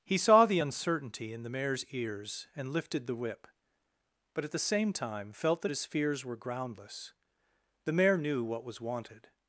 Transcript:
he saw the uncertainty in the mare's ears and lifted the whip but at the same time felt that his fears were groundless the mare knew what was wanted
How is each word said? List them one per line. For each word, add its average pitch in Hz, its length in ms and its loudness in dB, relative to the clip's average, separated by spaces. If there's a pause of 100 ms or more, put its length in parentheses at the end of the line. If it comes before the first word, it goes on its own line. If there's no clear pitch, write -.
he 190 140 0
saw 220 280 10
the 196 140 2
uncertainty 139 760 -2
in 117 80 -10
the 117 80 -8
mare's 131 420 -4
ears 107 640 -6
and 135 160 -6
lifted 156 340 -4
the 123 100 -2
whip 113 320 -8 (840)
but 151 100 -4
at 151 80 -8
the 165 60 -4
same 208 360 0
time 107 380 -6
felt 160 300 0
that 196 100 -2
his - 140 -6
fears 147 380 -2
were 120 140 -8
groundless 123 760 -10 (720)
the 156 80 -2
mare 185 240 6
knew 147 260 0
what 113 220 -2
was 120 160 -10
wanted 117 500 -8 (180)